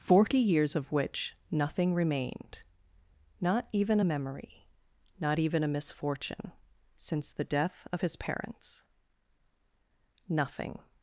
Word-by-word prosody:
Forty 210 +8 +7
years 160 - +4
of 140 -3 -2
which 145 -2 -1 0.2
nothing 155 +4 +2
remained, 155 -7 -2 0.8
not 220 +7 +1
even 210 +1 +3
a - - +5
memory, 140 -6 -3 0.5
not 150 +1 +1
even 160 0 +2
a - - +1
misfortune, 145 -1 -4 0.5
since 150 -2 -4
the 150 - -4
death 150 +5 -1
of 180 - -3
his 170 -3 0
parents. - - -6 1.4
Nothing. - - -2
155 Hz, 115 wpm, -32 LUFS, 145-180 Hz, 1.4 s, Forty